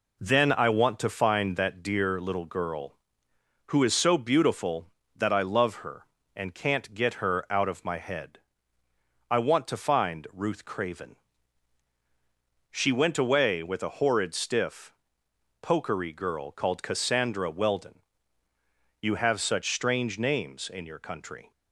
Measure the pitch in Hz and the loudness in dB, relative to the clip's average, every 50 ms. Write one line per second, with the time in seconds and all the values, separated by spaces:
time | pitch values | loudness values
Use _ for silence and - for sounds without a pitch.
0 | _ _ _ _ 95 92 131 139 147 143 139 - 120 117 110 107 117 127 104 - | _ _ _ _ 0 4 6 6 6 6 4 4 4 4 6 4 4 2 2 0
1 | - 107 - - 120 110 107 104 101 98 90 92 95 95 92 92 87 101 101 101 | -4 -4 0 2 2 4 4 4 2 0 0 0 0 -2 -2 -4 -4 -2 0 2
2 | 98 95 92 90 90 95 90 90 85 80 - 92 87 82 80 76 69 67 _ _ | 2 2 0 -2 -4 -4 -4 -4 -6 -6 -4 -4 -4 -4 -4 -6 -8 -10 _ _
3 | _ _ _ _ _ _ _ _ _ _ _ _ _ - - 143 131 113 - - | _ _ _ _ _ _ _ _ _ _ _ _ _ 0 2 4 4 4 2 2
4 | - 170 180 156 117 113 131 156 165 131 101 - - 90 82 82 87 - _ _ | 4 4 2 2 2 2 2 4 4 4 2 0 -4 -4 -4 -6 -10 -14 _ _
5 | _ _ _ - 110 107 101 101 95 95 101 117 120 113 - - - 76 69 - | _ _ _ -2 0 2 2 2 2 2 4 4 2 2 0 -8 -14 -14 -16 -16
6 | - _ _ _ _ _ _ 104 98 92 - - - 143 143 131 - - 104 98 | -20 _ _ _ _ _ _ -10 -10 -10 -10 -4 -2 -2 -2 -2 -4 -8 -4 -2
7 | 120 120 - - 110 95 90 90 - _ 101 98 101 98 90 - _ 92 87 80 | -2 -2 0 -2 -2 0 0 -2 -2 _ 0 2 2 0 -2 -6 _ -6 -6 -6
8 | - - 92 80 69 - - - _ _ _ _ _ _ _ _ _ _ _ _ | -6 -8 -8 -8 -10 -12 -18 -20 _ _ _ _ _ _ _ _ _ _ _ _
9 | _ _ _ _ _ _ 120 120 117 131 160 156 - - 123 - - - 143 131 | _ _ _ _ _ _ 0 0 2 2 2 0 0 -4 -10 -6 0 0 2 2
10 | 104 90 82 80 73 - - 92 98 107 101 - - - - - 101 92 85 - | 2 0 -4 -8 -12 -16 -8 -4 -4 -4 -4 -6 -12 -12 -6 -6 -6 -6 -6 -10
11 | 71 60 - _ _ _ _ _ _ _ _ _ _ _ _ _ _ _ _ _ | -14 -18 -18 _ _ _ _ _ _ _ _ _ _ _ _ _ _ _ _ _
12 | _ _ _ _ _ _ _ _ _ _ _ _ _ _ - - - 139 127 117 | _ _ _ _ _ _ _ _ _ _ _ _ _ _ -6 -2 0 0 2 4
13 | 151 170 151 - 131 120 135 143 139 110 92 82 82 85 95 90 95 82 - - | 2 2 2 0 2 2 4 4 4 2 2 -2 -4 -6 -6 -4 -4 -8 -4 0
14 | 143 143 123 110 95 85 - - - - 123 117 95 80 - - - - _ _ | 0 2 2 2 0 -2 -4 -8 -4 -2 0 0 0 -2 -4 -12 -20 -20 _ _
15 | _ _ _ _ _ _ _ _ _ _ _ _ - - 170 160 - - 107 92 | _ _ _ _ _ _ _ _ _ _ _ _ -2 0 0 0 0 -2 -2 -2
16 | 90 82 76 - - 90 82 76 69 73 _ - - 95 92 87 - - 95 - | -2 -6 -8 -6 -6 -6 -4 -6 -8 -12 _ -2 -2 -2 -2 -2 -4 -6 -4 -4
17 | - - 123 123 123 120 107 98 92 85 78 90 107 107 101 92 - 78 - _ | 0 0 0 0 0 0 -2 -2 -4 -4 -2 0 2 2 2 0 -4 -16 -20 _
18 | _ _ _ _ _ _ _ _ _ _ _ _ _ _ _ _ _ _ _ _ | _ _ _ _ _ _ _ _ _ _ _ _ _ _ _ _ _ _ _ _
19 | - 107 104 92 117 117 110 98 - - 110 92 - - - - - 123 123 127 | -2 -2 0 2 2 2 2 2 0 -2 -2 -2 -2 -4 -4 -2 0 0 0 0
20 | 123 113 95 101 117 135 147 127 80 69 67 - - - - 95 85 80 78 76 | 0 -4 -4 -2 -2 0 0 -2 -4 -8 -12 -12 -12 -10 -10 -12 -12 -12 -14 -14
21 | - - 87 76 - - - 60 - _ _ _ _ _ | -12 -12 -12 -12 -12 -16 -16 -16 -18 _ _ _ _ _